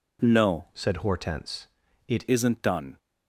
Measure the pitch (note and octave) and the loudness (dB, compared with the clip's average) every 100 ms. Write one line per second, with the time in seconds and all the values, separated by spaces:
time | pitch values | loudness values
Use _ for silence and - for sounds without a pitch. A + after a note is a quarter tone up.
0 | _ _ A#2+ A2+ G#2+ D#2+ - - - E2+ | _ _ 4 6 4 0 -8 -6 -4 -2
1 | G#2+ F2+ - D#2 - - - _ _ _ | -2 -4 -4 -8 -10 -16 -16 _ _ _
2 | - A#2 - B2 A#2+ A2+ A2 F2 C#2 - | -6 -6 0 0 0 0 -2 -2 -6 -18
3 | _ _ | _ _